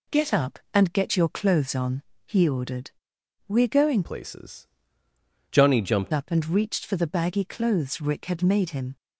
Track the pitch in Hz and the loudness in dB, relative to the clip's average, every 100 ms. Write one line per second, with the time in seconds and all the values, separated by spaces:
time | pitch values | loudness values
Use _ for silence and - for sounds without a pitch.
0 | _ 294 302 190 131 - _ 202 185 - | _ -2 0 0 -2 -8 _ 2 2 2
1 | 196 190 165 - 202 175 135 131 127 131 | -2 0 0 2 2 2 0 -2 -2 -4
2 | _ - _ 202 165 131 127 127 127 _ | _ -20 _ 2 2 0 -4 -8 -10 _
3 | _ _ _ _ - 214 247 277 302 240 | _ _ _ _ -2 0 2 2 2 0
4 | 165 65 - - - - _ _ _ _ | -2 -8 -10 -16 -16 -20 _ _ _ _
5 | _ _ _ _ _ 147 143 127 98 104 | _ _ _ _ _ 4 6 4 2 0
6 | 95 151 - 165 156 185 214 - - 170 | 0 -4 0 -2 0 -2 -2 -8 -6 -4
7 | 165 175 170 202 190 - 233 196 135 - | -2 -2 -2 -2 -6 -4 -2 0 -2 -4
8 | 147 147 - 170 180 208 175 139 127 135 | -4 -4 -6 -2 0 0 -2 -4 -6 -10
9 | _ | _